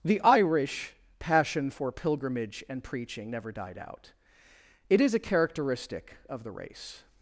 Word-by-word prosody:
The 205 +4 +2
Irish 165 - +4 0.2
"passion 155 -3 +2
for 135 -2 -5
pilgrimage 130 - -4
and 130 -1 -9
preaching" 120 -3 -9
never 115 -1 -8
died 90 -5 -11
out: - - -16 0.8
it 195 - +6
is 270 -5 +4
a 225 - -2
characteristic 155 - -2
of - - -10
the - - -11
race. - - -14
140 Hz, 140 wpm, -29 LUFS, 120-165 Hz, 0.8 s, it